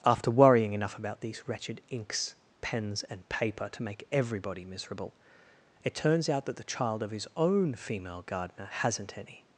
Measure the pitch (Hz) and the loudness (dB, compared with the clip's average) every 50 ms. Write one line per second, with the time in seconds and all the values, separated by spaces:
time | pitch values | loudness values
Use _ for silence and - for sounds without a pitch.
0 | - 123 120 - - 127 117 127 139 135 127 117 110 104 104 104 104 98 - - | 6 4 4 4 2 2 8 10 10 10 10 8 6 2 0 -2 -2 -4 -4 -6
1 | 107 104 110 - - 113 107 - - - 110 - - - 113 - _ _ 135 120 | -6 -6 -6 -6 -8 -10 -10 -10 -8 -8 -8 -8 -8 -10 -10 -10 _ _ -8 -8
2 | 107 - - - - - - _ _ _ _ _ - - - 117 107 104 101 98 | -8 -6 -4 -4 -4 -6 -8 _ _ _ _ _ -6 -4 -2 -2 -2 -2 -4 -6
3 | - - 110 92 - _ - - 120 110 104 - 104 101 - - 120 104 101 - | -6 -8 -12 -12 -8 _ -2 0 0 -2 0 -4 -8 -8 -6 -6 -6 -8 -8 -10
4 | - _ 143 143 123 117 117 98 95 101 92 90 90 92 92 92 - - 104 95 | -8 _ 0 0 2 0 -4 -4 -4 -6 -8 -8 -10 -12 -12 -12 -10 -10 -8 -8
5 | 95 - _ _ _ - - - - - - _ _ _ _ _ - 143 - - | -8 -10 _ _ _ -20 -20 -20 -20 -20 -20 _ _ _ _ _ -6 -4 -4 2
6 | - 156 160 170 156 - 147 139 - 139 127 - 113 - - - 131 113 110 110 | 2 4 4 4 2 0 -2 0 -2 -4 -8 -8 -10 -10 -4 -2 -2 -2 0 -2
7 | 110 104 110 107 - - _ - 160 175 196 202 190 156 123 - - - 117 95 | -4 -4 -6 -8 -10 -8 _ 2 2 4 4 4 4 2 0 -4 -6 -6 -6 -6
8 | 92 90 87 90 90 - 98 92 90 90 - - 98 98 - - - 123 110 107 | -6 -8 -10 -10 -6 -4 -4 -4 -4 -4 -8 -12 -12 -10 -6 -2 0 0 0 -2
9 | 101 - - 104 101 - - - _ _ _ | -8 -10 -10 -14 -14 -14 -18 -20 _ _ _